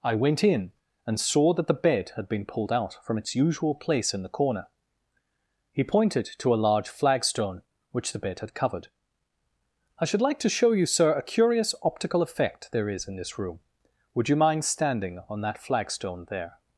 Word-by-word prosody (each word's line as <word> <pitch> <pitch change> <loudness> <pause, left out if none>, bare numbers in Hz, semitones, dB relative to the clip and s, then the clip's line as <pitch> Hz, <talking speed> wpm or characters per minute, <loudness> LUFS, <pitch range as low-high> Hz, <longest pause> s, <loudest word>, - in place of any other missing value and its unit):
"I 115 - +1
went 145 - +2
in 170 - +3 0.3
and 110 -1 -2
saw 155 +8 +5
that 175 -2 -2
the - - +3
bed - - +1
had - - -7
been 105 0 -4
pulled 110 0 -5
out 120 -1 -1
from 115 - -2
its 110 - -5
usual 150 +2 +2
place 145 -5 0
in 100 -1 -6
the 95 - -11
corner. 140 -2 -1 1.1
He 135 - +1
pointed 210 +4 +2
to 125 - +3
a 110 -1 +1
large 105 -1 +3
flagstone 115 -8 +1 0.3
which - - -3
the - - -8
bed - - -6
had - - -10
covered. - - -3 1.1
"'I 165 - +1
should 205 +6 +1
like 280 +2 +2
to 230 - +2
show 235 +4 +5
you, 190 -6 +3
sir, 160 -2 +5
a - - -2
curious 230 -1 +3
optical 170 +1 0
effect 165 0 -3
there 110 -3 -1
is 100 -3 -5
in 95 - -10
this 90 -1 -9
room. 90 -5 -7 0.5
Would 120 -2 0
you 145 - +5
mind 155 0 +4
standing 105 - -1
on 105 0 -7
that 105 0 -4
flagstone 90 -3 -4
there?' 85 - -8
130 Hz, 195 wpm, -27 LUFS, 105-165 Hz, 1.1 s, saw